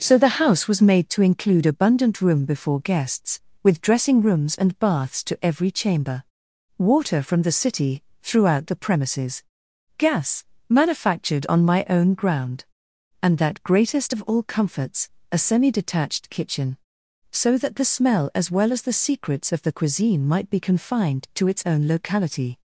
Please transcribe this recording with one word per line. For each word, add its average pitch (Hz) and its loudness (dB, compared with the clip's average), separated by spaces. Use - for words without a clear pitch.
So 254 4
the 247 2
house 247 2
was 208 0
made 190 4
to 208 0
include 185 4
abundant 220 2
room 160 2
before 143 -4
guests, - -6
with 180 2
dressing 233 2
rooms 156 0
and 190 0
baths 151 -2
to - -6
every 175 0
chamber; 139 -2
water 196 2
from 175 0
the 170 0
city 143 -2
throughout 165 2
the 180 -4
premises; 135 -4
gas, 302 -2
manufactured 220 0
on 170 4
my 175 2
own 180 2
ground; 135 -4
and 175 2
that 156 -2
greatest 226 0
of 220 -4
all 226 -2
comforts, - -4
a 175 0
semi 240 2
detached - -4
kitchen, - -4
so 247 0
that 262 -4
the 269 -2
smell 220 0
as 175 -2
well 214 2
as 240 -4
the - -4
secrets - -4
of 160 -4
the 160 -2
cuisine 156 0
might 190 -2
be 190 -2
confined 180 -2
to 185 0
its 190 -4
own 151 2
locality. 160 -2